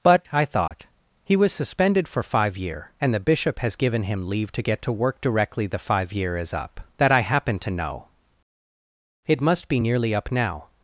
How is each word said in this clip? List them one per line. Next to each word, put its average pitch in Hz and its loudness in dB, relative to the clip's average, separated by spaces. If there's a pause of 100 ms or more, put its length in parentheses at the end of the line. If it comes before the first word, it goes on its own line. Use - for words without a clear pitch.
"But, 175 4
I 147 2
thought," - -4 (380)
"He 196 2
was 196 4
suspended 185 0
for - -2
five 107 0
year, 82 -6 (120)
and 135 2
the 107 0
bishop 147 0
has 117 -2
given 113 0
him 95 -4
leave 104 -2
to 120 -4
get 110 -2
to 120 -2
work 117 -2
directly 107 0
the 95 -4
five 92 -2
year 92 -2
is 85 -4
up. - -8 (200)
That 139 4
I 127 4
happen 110 -2
to - -6
know." 82 -6 (1160)
"It 147 2
must 165 2
be 135 2
nearly 117 2
up 104 -2
now!" 110 -2 (160)